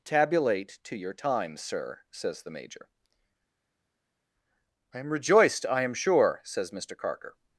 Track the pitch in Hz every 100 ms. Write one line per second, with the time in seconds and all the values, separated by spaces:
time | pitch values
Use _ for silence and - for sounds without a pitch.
0 | - 151 151 165 131 98 101 - - 113
1 | 90 98 147 120 85 76 - 92 62 -
2 | _ - 92 78 85 78 60 - - _
3 | _ _ _ _ _ _ _ _ _ _
4 | _ _ _ _ _ _ _ _ _ 123
5 | 143 156 131 208 180 - - 131 127 120
6 | 190 165 101 76 - - 90 95 - -
7 | 92 - - _ _